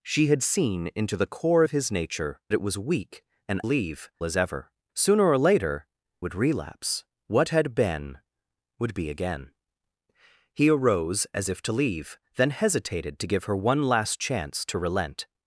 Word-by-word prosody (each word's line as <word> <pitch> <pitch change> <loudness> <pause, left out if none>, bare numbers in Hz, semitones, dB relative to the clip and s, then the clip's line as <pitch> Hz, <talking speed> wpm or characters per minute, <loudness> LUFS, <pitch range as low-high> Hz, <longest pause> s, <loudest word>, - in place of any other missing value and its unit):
She 155 0 +3
had 145 -3 +3
seen 90 -8 +1
into 110 -1 -2
the - - +1
core 165 0 +4
of 160 - +5
his 140 -5 0
nature, 85 -5 -4
it - - +3
was 100 0 -2
weak 100 - -4 0.3
and 95 -2 -2
leave 110 - -2
as 85 +3 -2
ever. 80 -7 -2 0.2
Sooner 200 0 +5
or 140 -4 +5
later 140 - +3 0.3
would - - -7
relapse. - - -1 0.2
What - - +3
had 155 -6 +1
been 75 - -1 0.6
would 120 -1 -3
be 85 -5 -5
again. 75 -3 -6 1.0
He 150 +1 +5
arose 105 - +3
as 100 -1 -2
if 90 -1 -5
to 110 - -2
leave, 105 - -2 0.2
then 130 +3 +3
hesitated 90 - -1
to - - -5
give 100 -3 -1
her 105 - -1
one 125 +9 +2
last 120 -5 +2
chance - - -3
to - - -3
relent. - - -3
105 Hz, 165 wpm, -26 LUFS, 85-145 Hz, 1.0 s, of